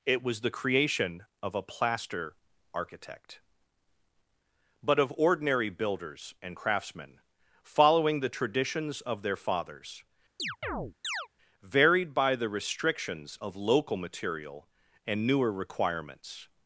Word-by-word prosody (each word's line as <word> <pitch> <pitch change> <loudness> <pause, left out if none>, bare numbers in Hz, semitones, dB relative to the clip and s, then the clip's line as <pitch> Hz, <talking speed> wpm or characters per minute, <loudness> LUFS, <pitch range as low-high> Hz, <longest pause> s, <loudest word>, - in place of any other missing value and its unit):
It 130 -1 +3
was 120 -4 -3
the - - 0
creation 130 - +2 0.2
of - - -6
a - - -1
plaster 115 -1 -3 0.4
architect - - -10 1.4
but 145 0 +4
of 140 -3 +3
ordinary 150 -9 +3
builders 95 -2 -6
and - - -10
craftsmen - - -3 0.4
following 155 0 +6
the 130 -2 -1
traditions 145 +3 -2
of 115 -4 -5
their 100 -1 -1
fathers, - - -5 1.6
varied 150 - +6
by 135 -2 +4
the 115 -3 -2
restrictions 100 - -3
of 100 -3 -8
local 110 +9 +2
material 85 -4 -7 0.4
and 105 +2 -1
newer 130 -4 +4
requirements. 85 -6 -5
125 Hz, 110 wpm, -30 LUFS, 100-145 Hz, 1.6 s, following